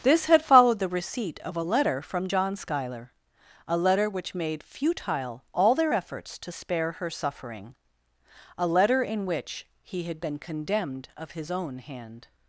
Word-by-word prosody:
This 305 Hz, +5 st, +5 dB
had 320 Hz, -1 st, +7 dB
followed 250 Hz, -6 st, +9 dB
the 190 Hz, -, 0 dB
receipt 180 Hz, -, -5 dB
of 180 Hz, -, -8 dB
a 165 Hz, -, -2 dB
letter 180 Hz, -, +1 dB
from 180 Hz, +4 st, -4 dB
John 190 Hz, +1 st, 0 dB
Schuyler 125 Hz, -9 st, -6 dB, 0.5 s
a 170 Hz, +1 st, 0 dB
letter 190 Hz, +4 st, +3 dB
which 185 Hz, -2 st, -6 dB
made 155 Hz, -3 st, -4 dB
futile 135 Hz, -, -3 dB
all 205 Hz, +6 st, +6 dB
their 320 Hz, +2 st, +1 dB
efforts -, -, -4 dB
to 175 Hz, -, -10 dB
spare 165 Hz, -1 st, -3 dB
her 170 Hz, +1 st, -6 dB
suffering 125 Hz, -, -7 dB, 0.8 s
a 175 Hz, -, +1 dB
letter 205 Hz, +10 st, +4 dB
in 215 Hz, -2 st, -4 dB
which 175 Hz, -4 st, -5 dB, 0.2 s
he 180 Hz, -2 st, -6 dB
had 165 Hz, -2 st, -7 dB
been 155 Hz, -3 st, -5 dB
condemned 155 Hz, -4 st, -4 dB
of 160 Hz, 0 st, -11 dB
his 160 Hz, -1 st, -9 dB
own 175 Hz, -8 st, -5 dB
hand. 120 Hz, -3 st, -14 dB
175 Hz, 170 wpm, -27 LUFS, 145-200 Hz, 0.8 s, followed